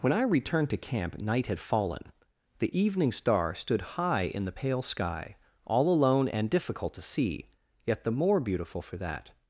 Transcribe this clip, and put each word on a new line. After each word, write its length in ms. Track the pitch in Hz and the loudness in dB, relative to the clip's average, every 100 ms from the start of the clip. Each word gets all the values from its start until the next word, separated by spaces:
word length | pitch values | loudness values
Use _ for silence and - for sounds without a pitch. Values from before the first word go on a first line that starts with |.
When 120 | 127 | 2
I 100 | 180 | 2
returned 480 | 254 156 - 165 147 | 4 2 2 0 0
to 60 | 104 | -2
camp 420 | - 120 87 - | -2 -2 -2 -4
night 260 | 107 120 | 0 0
had 140 | 123 95 | 0 -4
fallen. 520 | - 113 95 78 - _ _ _ _ _ | 0 0 0 -4 -12 _ _ _ _ _
The 180 | 113 180 | -2 2
evening 340 | 208 190 139 | 0 2 0
star 420 | - - 101 82 | 2 2 2 2
stood 400 | - - 110 95 | -4 -2 -2 -2
high 300 | - 175 123 | -4 0 0
in 220 | 90 101 | 0 -2
the 140 | 92 - | -4 -4
pale 240 | 135 127 | -2 -2
sky, 540 | - - 87 80 82 - _ _ - | -4 -4 -4 -4 -10 -16 _ _ -2
all 240 | 117 160 | 2 4
alone 380 | 165 135 135 135 | 4 6 4 2
and 240 | 107 107 | 0 2
difficult 420 | 175 - - 87 | 0 0 -4 -4
to 80 | - | -6
see, 460 | - - 117 73 - _ _ _ - | -6 0 0 -2 -10 _ _ _ -4
yet 180 | 110 | -2
the 60 | 117 | -2
more 280 | 117 180 202 | 0 2 2
beautiful 440 | 113 90 85 87 | 2 -2 -2 -8
for 160 | - 87 | -8 -8
that. 340 | 90 69 - _ | -6 -6 -12 _